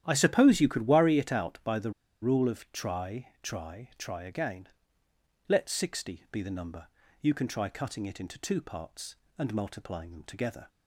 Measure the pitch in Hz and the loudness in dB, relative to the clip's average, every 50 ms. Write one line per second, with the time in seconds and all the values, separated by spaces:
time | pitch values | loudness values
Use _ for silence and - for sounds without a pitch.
0 | _ - 151 143 - 175 - - 269 285 208 - 151 127 - 123 110 117 147 156 | _ 0 2 4 4 4 6 8 8 8 10 8 6 4 4 0 4 6 8 8
1 | 165 165 156 143 135 - 135 110 87 - - - _ 117 110 110 101 113 104 _ | 8 6 4 2 2 0 -2 -2 -2 -4 -8 -6 _ -2 -2 -2 -2 -4 -8 _
2 | _ _ _ _ 110 120 131 131 127 123 110 - - _ - - - 104 90 90 | _ _ _ _ 0 2 2 4 2 2 0 -4 -10 _ -14 -8 -6 -4 -4 -4
3 | 90 92 104 127 127 - _ _ - - 120 92 80 82 82 104 127 - - - | -6 -6 -8 -10 -12 -14 _ _ -12 -8 -8 -8 -8 -10 -12 -14 -16 -18 -16 -14
4 | - - 95 87 87 95 - - 160 127 92 92 95 - _ _ _ _ _ _ | -10 -10 -8 -8 -10 -10 -6 -4 -4 -4 -4 -8 -14 -20 _ _ _ _ _ _
5 | _ _ _ _ _ _ _ _ _ - 202 - - - - - - 175 - - | _ _ _ _ _ _ _ _ _ 2 2 2 2 -2 -4 -4 -4 -4 -6 -8
6 | - 123 87 85 _ _ - 110 92 98 95 90 87 85 82 85 - _ _ _ | -8 -10 -12 -12 _ _ -6 -6 -6 -4 -6 -6 -8 -8 -10 -12 -16 _ _ _
7 | _ _ _ _ - 151 143 - 135 117 - 120 104 95 - - 143 123 - 117 | _ _ _ _ 0 0 0 0 -4 -4 -2 -4 -4 -4 -4 -8 -8 -8 -6 -8
8 | 104 98 95 - 95 87 - - - - 202 180 - - - 82 80 - _ - | -8 -8 -8 -10 -10 -10 -10 -12 -6 -4 -4 -4 -4 -8 -12 -12 -12 -12 _ -16
9 | - - - _ _ _ _ - 151 120 107 107 101 98 - 107 - - 92 82 | -16 -16 -16 _ _ _ _ -6 -6 -4 -2 -4 -4 -6 -10 -14 -12 -10 -10 -10
10 | 82 85 85 78 76 - - 98 123 117 - - - - _ _ _ | -10 -12 -14 -16 -16 -16 -8 -6 -6 -6 -6 -10 -20 -20 _ _ _